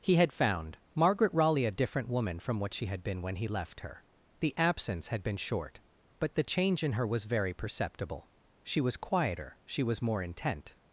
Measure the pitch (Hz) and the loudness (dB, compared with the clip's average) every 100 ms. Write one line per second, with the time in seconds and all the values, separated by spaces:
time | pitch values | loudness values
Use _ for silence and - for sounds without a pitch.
0 | - 175 175 - 127 87 80 - _ 156 | 6 6 6 4 2 2 -4 -10 _ 4
1 | 170 202 220 160 160 151 117 95 127 139 | 4 4 2 4 4 4 2 0 0 0
2 | 117 123 104 85 - 107 101 - 95 95 | -2 0 0 -2 -2 -2 -2 -2 -4 -4
3 | 95 92 90 92 107 101 - - - - | -4 -4 -4 -4 -2 -2 -6 -10 -12 -12
4 | _ _ _ _ 156 - 165 165 - 87 | _ _ _ _ -4 2 0 2 -2 -4
5 | - 110 110 101 - 101 76 - _ _ | -4 -4 -2 -4 -2 -2 -4 -14 _ _
6 | _ _ 160 - 147 - 190 180 156 113 | _ _ -2 -2 0 0 2 2 0 0
7 | 113 117 104 117 95 87 107 - 95 - | 0 0 0 0 0 -2 -6 -2 -4 -4
8 | 82 67 - _ _ _ - 160 127 - | -6 -6 -12 _ _ _ -2 0 0 -2
9 | - 185 139 87 - - - - 117 113 | -2 0 0 -2 -6 -14 -8 -2 0 0
10 | 117 107 87 87 156 80 - - _ | 0 0 -2 -4 -4 -6 -10 -20 _